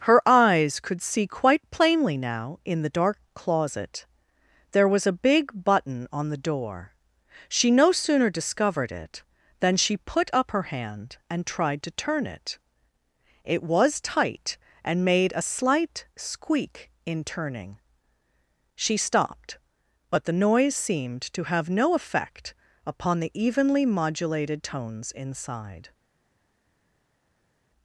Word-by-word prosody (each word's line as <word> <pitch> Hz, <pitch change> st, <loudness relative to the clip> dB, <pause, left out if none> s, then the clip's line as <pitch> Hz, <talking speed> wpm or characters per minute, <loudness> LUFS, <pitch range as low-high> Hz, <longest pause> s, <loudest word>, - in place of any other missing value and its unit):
Her 230 Hz, +1 st, +9 dB
eyes 190 Hz, -, +6 dB
could 190 Hz, -3 st, -6 dB
see 210 Hz, +3 st, -1 dB
quite 270 Hz, -, +3 dB
plainly 320 Hz, -, +3 dB
now 120 Hz, +4 st, -6 dB
in 170 Hz, -4 st, -2 dB
the 150 Hz, -, -2 dB
dark 185 Hz, +6 st, 0 dB
closet. 155 Hz, -, -4 dB, 0.6 s
There 200 Hz, 0 st, +6 dB
was 200 Hz, 0 st, +2 dB
a 190 Hz, -2 st, 0 dB
big 280 Hz, +2 st, +4 dB
button 175 Hz, -, 0 dB
on 145 Hz, +1 st, -4 dB
the 150 Hz, -, -5 dB
door. 115 Hz, -, -6 dB, 0.6 s
She 245 Hz, -, +4 dB
no 280 Hz, +8 st, +7 dB
sooner 285 Hz, -8 st, +3 dB
discovered 170 Hz, -, -2 dB
it 85 Hz, -2 st, -13 dB, 0.4 s
than 185 Hz, 0 st, +3 dB
she 205 Hz, +3 st, +3 dB
put 340 Hz, -, -2 dB
up 255 Hz, 0 st, +1 dB
her 200 Hz, -5 st, -3 dB
hand 110 Hz, -3 st, -9 dB
and 170 Hz, +1 st, -5 dB
tried 150 Hz, -5 st, -3 dB
to 170 Hz, -, -8 dB
turn 300 Hz, -, -3 dB
it. -, -, -10 dB, 0.8 s
It 170 Hz, +4 st, -2 dB
was 180 Hz, -, +3 dB
tight -, -, -2 dB, 0.3 s
and 170 Hz, +3 st, 0 dB
made 185 Hz, 0 st, +3 dB
a 165 Hz, -, -2 dB
slight 270 Hz, -, 0 dB
squeak 410 Hz, -, -5 dB
in 160 Hz, -2 st, -5 dB
turning. 120 Hz, -, -8 dB, 1.0 s
She 220 Hz, -1 st, 0 dB
stopped -, -, -1 dB, 0.5 s
but -, -, 0 dB
the 175 Hz, +4 st, 0 dB
noise 255 Hz, +6 st, +4 dB
seemed 125 Hz, -, -3 dB
to 175 Hz, -, -6 dB
have 170 Hz, 0 st, -2 dB
no 260 Hz, -, +2 dB
effect 320 Hz, -, -4 dB, 0.3 s
upon 175 Hz, -1 st, -2 dB
the 160 Hz, -1 st, -4 dB
evenly 275 Hz, +5 st, +2 dB
modulated 155 Hz, -, -2 dB
tones 115 Hz, -4 st, -8 dB
inside. 125 Hz, -6 st, -11 dB
175 Hz, 130 wpm, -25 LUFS, 145-235 Hz, 1.0 s, Her